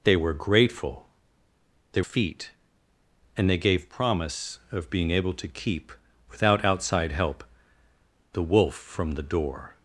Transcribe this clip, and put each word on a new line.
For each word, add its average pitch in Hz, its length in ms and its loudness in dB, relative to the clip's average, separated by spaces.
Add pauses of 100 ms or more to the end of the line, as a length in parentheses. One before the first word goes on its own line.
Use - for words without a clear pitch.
They 98 120 8
were 82 180 0
grateful, 98 760 0 (800)
they 98 100 0
feet, - 520 -4 (840)
and 95 140 2
they 92 80 2
gave 92 320 2
promise 92 680 -4 (120)
of 87 200 -6
being 87 180 0
able 92 240 0
to - 140 -10
keep, - 480 -8 (360)
without 104 360 2
outside 90 480 0
help, 80 280 -2 (920)
the 90 100 -4
wolf 82 320 2
from - 380 -6
the 71 100 -8
door. 71 480 -4 (120)